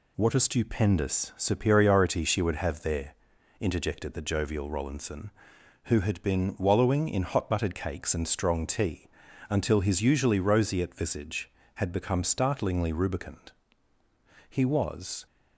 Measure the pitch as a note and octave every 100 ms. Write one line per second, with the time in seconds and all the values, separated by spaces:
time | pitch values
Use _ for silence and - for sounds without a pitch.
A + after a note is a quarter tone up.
0 | _ - A2 C3 - A#2+ A2 - G#2 F2+
1 | C#2+ - - - - F#2 A2 G#2+ G#2 G2
2 | F2+ F2+ D#2+ - E2+ D#2 F2+ D2 - D2
3 | C2+ _ _ _ _ _ G#2 E2+ - -
4 | D2+ - D2+ D#2 D2 D2+ C#2+ D2 C#2+ C#2+
5 | - D2 G2+ _ - - - _ - A2+
6 | G2 G2 G2 F#2+ F#2+ - F#2+ G#2+ B2+ C#3
7 | D#3 G2 F#2+ - - G#2 G2+ - - C#2+
8 | - E2+ E2 - F#2 E2 D#2+ - F#2+ D2
9 | _ - - - - G2+ - G#2+ F#2+ F#2+
10 | A2+ D3 C3 G2+ F#2 G#2+ G#2 F#2 E2+ -
11 | E2 D2 D2+ - - _ _ - F#2+ F#2
12 | - F2+ F2 - C3 C#3+ F#2+ F2+ E2 D#2+
13 | F#2+ F2+ - - - _ _ _ _ _
14 | _ _ _ - _ - C3 D3 E2 D2+
15 | F#2 - - _ _